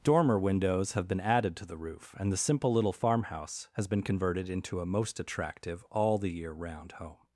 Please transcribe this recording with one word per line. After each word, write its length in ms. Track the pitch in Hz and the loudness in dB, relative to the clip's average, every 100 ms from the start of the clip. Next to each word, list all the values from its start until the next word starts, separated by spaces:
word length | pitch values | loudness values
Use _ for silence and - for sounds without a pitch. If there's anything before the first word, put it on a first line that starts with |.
Dormer 360 | - 160 151 104 | 6 6 6 4
windows 540 | 95 95 92 92 98 | 4 4 4 2 0
have 140 | 104 90 | -2 -2
been 140 | 95 | -2
added 340 | 101 120 101 82 | 2 2 2 -4
to 80 | |
the 120 | 90 80 | -12 -10
roof, 380 | 80 76 - - | -10 -10 -16 -4
and 140 | 101 | 0
the 60 | 95 | 0
simple 360 | - 147 131 | 2 2 4
little 200 | 113 107 | 4 2
farmhouse 760 | - 117 117 104 80 76 - - | 2 2 2 0 -8 -10 -12 -8
has 140 | - 98 | -6 0
been 140 | 104 | 0
converted 480 | 98 98 92 90 92 | 0 0 0 0 -2
into 300 | 92 - 92 | -4 -4 -6
a 60 | |
most 340 | 87 101 110 - | -2 0 -2 -6
attractive 640 | - - 78 - 87 85 - | -8 -6 -6 -6 -10 -10 -6
all 260 | 110 107 107 | 0 2 2
the 140 | 98 | 0
year 200 | 85 82 | -4 -8
round 420 | 78 85 78 78 | -8 -10 -10 -14
home. 340 | - 82 - _ | -14 -14 -16 _